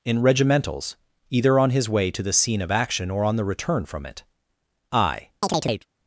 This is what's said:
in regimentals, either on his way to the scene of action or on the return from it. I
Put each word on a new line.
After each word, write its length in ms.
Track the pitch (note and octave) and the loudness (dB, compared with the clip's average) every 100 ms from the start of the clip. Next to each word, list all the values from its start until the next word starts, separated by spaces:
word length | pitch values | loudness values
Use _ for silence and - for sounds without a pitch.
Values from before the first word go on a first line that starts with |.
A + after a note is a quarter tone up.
in 180 | - A#2 | -2 2
regimentals, 720 | B2 C3 C3+ C#3+ - C#2 - - _ _ _ | 4 4 4 2 0 -8 -10 -16 _ _ _
either 300 | B2 C3 C3+ | 2 4 4
on 100 | C3 | 4
his 180 | C3 A2 | 2 0
way 240 | G#2+ F#2 | 0 0
to 120 | - | -2
the 100 | G2 | -2
scene 280 | - - G#2+ | 0 0 -2
of 100 | F2 | 0
action 400 | G#2 B2 - F#2 | -2 0 -4 -4
or 120 | G2 | -2
on 120 | G#2 | 0
the 100 | A2 | 0
return 400 | G2 F#2+ - D#3 | -2 -4 -2 -4
from 200 | D2+ D2+ | -4 -10
it. 180 | C#2 - _ _ _ _ _ _ _ | -12 -16 _ _ _ _ _ _ _
I 400 | A#2+ F2+ G#1+ - _ G3 E3 C#3 G#2 _ _ | 0 0 -4 -14 _ -4 -2 -2 -6 _ _